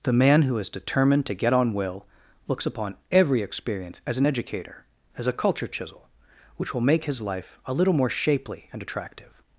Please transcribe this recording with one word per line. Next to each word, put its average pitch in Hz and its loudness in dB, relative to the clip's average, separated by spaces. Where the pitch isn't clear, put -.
The 123 2
man 139 6
who 131 0
is 101 -4
determined 139 0
to 101 -4
get 117 2
on 123 2
will 98 -4
looks - -4
upon 104 -4
every 143 4
experience 95 -6
as 123 -2
an 135 4
educator, 117 -2
as 123 -2
a 123 0
culture 175 0
chisel, - -10
which - -6
will 123 -2
make 156 4
his 131 -2
life 98 -6
a 131 -4
little 180 2
more 135 2
shapely 131 -2
and 110 -10
attractive. - -12